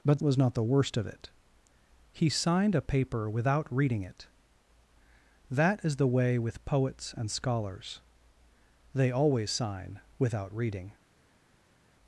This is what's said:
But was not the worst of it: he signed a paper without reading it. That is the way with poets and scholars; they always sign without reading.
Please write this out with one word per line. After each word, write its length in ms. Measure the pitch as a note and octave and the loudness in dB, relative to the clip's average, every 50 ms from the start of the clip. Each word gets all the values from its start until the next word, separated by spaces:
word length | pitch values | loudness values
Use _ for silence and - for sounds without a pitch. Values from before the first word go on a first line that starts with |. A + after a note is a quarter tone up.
| _ | _
But 200 | C#3+ D3 C#3+ | 2 2 2
was 160 | D#3 D3 C3 B2+ | 2 2 4 4
not 160 | C3+ B2 - | 4 2 2
the 80 | B2 | 0
worst 340 | A2 A2+ C3+ C#3 C3 - - | 0 2 4 2 2 2 -2
of 100 | A#2+ G2 | -4 -4
it: 240 | F#2 - - - - _ _ _ _ _ _ _ _ _ _ _ _ - _ - _ | -4 -10 -16 -20 -20 _ _ _ _ _ _ _ _ _ _ _ _ -20 _ -20 _
he 160 | _ - E3+ C#3+ | _ 0 0 0
signed 460 | - - - F3 E3+ F#3 G3+ G#3+ F#3 | 0 0 0 0 2 2 2 2 2
a 60 | C#3 | 0
paper 480 | - - C#3+ C3+ C3 - - A2+ G#2+ G#2+ | 0 0 0 0 0 0 -2 -4 -4 -2
without 380 | G#2 A#2+ A2+ C3+ C#3 D3+ D3+ - | -4 -2 0 2 0 0 -2 -2
reading 320 | B2 C3 C#3+ C3+ A#2+ G#2+ | 0 0 2 2 0 -2
it. 240 | F#2+ F2+ - - - - _ _ _ _ _ _ _ _ _ _ _ _ _ _ _ _ - _ _ _ _ _ _ - | -4 -8 -12 -20 -20 -20 _ _ _ _ _ _ _ _ _ _ _ _ _ _ _ _ -20 _ _ _ _ _ _ -4
That 300 | C3 B2+ D#3 F3+ G#3 - - | 0 2 2 2 2 0 -2
is 120 | D#3+ C#3+ | -2 2
the 100 | C3 C#3 | 2 2
way 320 | B2+ A#2+ B2+ B2 B2 B2 A#2+ | 4 4 4 2 2 2 0
with 260 | A#2 A2+ - - - | 0 -2 -6 -8 -4
poets 480 | - C#3+ C#3 C3+ C3 - - - - - | 0 0 2 2 0 -4 -8 -14 -12 -8
and 140 | - A#2 G#2+ | -6 -6 -6
scholars; 720 | - - - C3 A#2+ A#2 G#2+ G2 F#2 G#2 - - - - _ _ _ _ _ _ _ _ _ _ _ _ _ _ _ _ _ - - | -6 -4 -2 -2 -2 -2 -2 -6 -10 -12 -14 -16 -16 -16 _ _ _ _ _ _ _ _ _ _ _ _ _ _ _ _ _ -6 0
they 160 | C3 C3+ B2+ | 0 0 2
always 400 | B2 B2+ D3+ D3+ C3+ A#2 G#2+ G2 | 2 2 2 2 2 2 0 -2
sign 500 | - - B2+ G#2 G2 F#2+ F#2 F2+ F#2+ G2 - _ - _ | -2 -4 -4 -4 -4 -8 -10 -12 -14 -16 -16 _ -2 _
without 360 | C3+ A#2 A2+ G#2+ G2 G2 G2+ | 0 0 0 -4 -6 -6 -6
reading. 400 | A2 A#2+ A2+ G#2 F#2+ F2+ F#2+ - _ _ _ _ _ _ _ _ _ _ _ _ _ _ _ _ _ _ _ _ _ _ | -4 -4 -4 -4 -6 -12 -14 -18 _ _ _ _ _ _ _ _ _ _ _ _ _ _ _ _ _ _ _ _ _ _